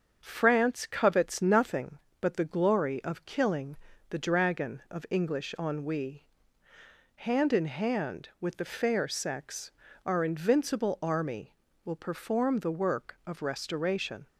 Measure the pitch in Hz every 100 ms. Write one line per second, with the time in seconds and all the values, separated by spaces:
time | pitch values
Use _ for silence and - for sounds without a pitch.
0 | _ _ - - 226 233 240 - - -
1 | 208 180 170 - 180 214 247 143 127 143
2 | _ _ 180 - 160 170 185 208 147 135
3 | 156 165 - - 247 156 135 147 - -
4 | - 170 170 175 180 170 135 127 - 165
5 | - 185 170 143 - - 160 147 147 156
6 | 131 143 _ _ _ _ _ - - -
7 | _ _ 220 247 294 226 156 135 220 240
8 | 143 87 - _ 175 - 170 - 233 220
9 | 139 - 165 135 - - - _ - -
10 | - 180 165 160 175 285 285 240 214 -
11 | 165 160 156 110 - _ _ _ - 165
12 | - 165 - 226 262 254 170 165 190 120
13 | - - - 165 143 135 - 160 170 190
14 | - 107 -